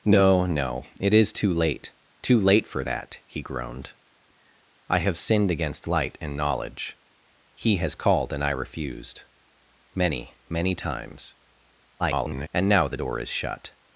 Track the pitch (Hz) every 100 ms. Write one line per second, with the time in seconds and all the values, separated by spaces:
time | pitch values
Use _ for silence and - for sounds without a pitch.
0 | 107 101 95 92 92 76 65 62 - -
1 | 98 107 107 - 101 85 82 - - _
2 | _ _ - 120 98 107 - - 64 58
3 | - - _ - 73 64 60 64 - -
4 | _ _ _ _ _ _ _ _ - 92
5 | 92 85 - 107 98 82 78 71 - 82
6 | 67 - 76 71 73 64 57 - - -
7 | _ _ _ _ _ - 117 95 80 -
8 | 104 85 64 73 71 65 60 - 71 58
9 | 57 - - _ _ _ _ _ _ 92
10 | 90 65 58 _ _ 82 92 90 85 58
11 | 55 - - - _ _ _ _ _ _
12 | 82 69 62 67 76 85 98 98 71 67
13 | 65 57 58 - 62 50 - _ _